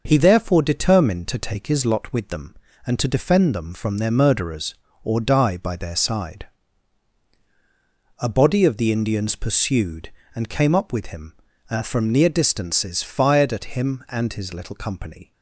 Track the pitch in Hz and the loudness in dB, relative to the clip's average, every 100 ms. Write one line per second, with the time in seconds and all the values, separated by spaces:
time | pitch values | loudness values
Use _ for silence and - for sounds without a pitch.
0 | - 151 170 220 - 170 147 143 - 190 | 4 6 6 6 4 2 2 0 4 4
1 | 135 87 87 113 - 104 - 147 123 110 | 4 -2 -6 -6 -6 -6 -2 -2 0 -2
2 | - 123 - 82 71 - _ _ - 123 | -2 -6 -4 -10 -10 -20 _ _ -4 -2
3 | - 135 - 185 180 98 80 87 107 101 | 0 -2 2 4 4 0 -8 -6 -4 -2
4 | 113 117 143 127 85 78 - - _ _ | 0 4 4 2 -4 -8 -10 -12 _ _
5 | - 113 113 135 117 90 90 87 87 85 | -4 -2 2 2 2 -2 -6 -6 -6 -4
6 | - 110 82 - - _ _ _ _ _ | -4 -4 -8 -12 -18 _ _ _ _ _
7 | _ _ _ _ _ _ _ _ _ _ | _ _ _ _ _ _ _ _ _ _
8 | _ _ 123 117 151 202 175 107 113 110 | _ _ -2 4 4 6 2 2 0 2
9 | 107 107 107 - 110 - - 127 92 82 | 0 0 -2 -4 -2 -2 0 0 0 -6
10 | - - _ - 113 - 147 175 - 113 | -14 -20 _ -8 -6 0 2 2 0 -6
11 | - 82 78 _ _ _ _ 113 110 123 | -6 -12 -14 _ _ _ _ -6 -2 -2
12 | 110 123 165 170 - - 87 - 87 87 | 2 4 4 2 0 -2 -4 -4 -4 -8
13 | - - 131 147 143 107 - 123 135 127 | -8 0 2 4 2 -2 -6 -4 -4 -4
14 | - 120 117 107 92 87 - - - 95 | -8 -4 -4 -4 -8 -10 -12 -8 -8 -8
15 | 80 - - _ | -10 -12 -20 _